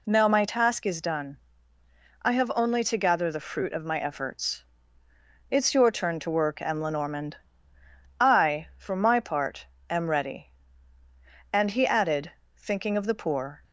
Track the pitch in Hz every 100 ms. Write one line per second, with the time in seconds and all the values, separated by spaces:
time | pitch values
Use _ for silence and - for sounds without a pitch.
0 | - 220 214 214 202 233 233 240 202 165
1 | 170 156 143 143 _ _ _ _ _ _
2 | _ _ - 247 240 226 233 240 233 214
3 | 185 170 170 151 - - - 160 156 160
4 | 147 - 135 - - - _ _ _ _
5 | _ _ _ _ _ 277 262 277 240 208
6 | 170 165 165 160 151 - - 156 156 151
7 | 147 147 147 - _ _ _ - - -
8 | - _ 262 226 160 151 160 - - 190
9 | 214 240 - 147 139 - - _ - 170
10 | 165 151 139 - - _ _ - - -
11 | - - - - - 202 208 214 262 233
12 | 175 147 147 - _ _ - 202 214 208
13 | 202 220 165 143 135 151 _